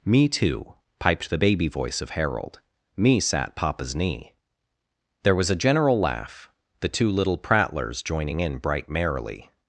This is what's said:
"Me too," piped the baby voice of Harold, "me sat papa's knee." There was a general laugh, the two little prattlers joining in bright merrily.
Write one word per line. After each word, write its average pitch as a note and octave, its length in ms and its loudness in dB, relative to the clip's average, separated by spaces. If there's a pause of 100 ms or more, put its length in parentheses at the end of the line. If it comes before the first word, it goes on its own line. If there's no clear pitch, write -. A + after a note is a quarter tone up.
"Me C3 240 4
too," C#2+ 460 -2 (260)
piped F2 300 2
the E2+ 80 -2
baby F2 320 2
voice C2 340 -6
of D2+ 100 -10
Harold, C2+ 480 -6 (360)
"me A2+ 240 4
sat - 360 -4
papa's C2+ 380 -4
knee." E2 400 -4 (920)
There G2 120 6
was F#2 140 2
a F#2+ 60 2
general C3+ 440 2
laugh, A#1+ 500 -4 (300)
the - 80 -2
two A2+ 220 0
little F#2 280 0
prattlers D2 640 0
joining D#2 380 -4
in D2+ 180 -2
bright D2 300 -4
merrily. C2 600 -4 (180)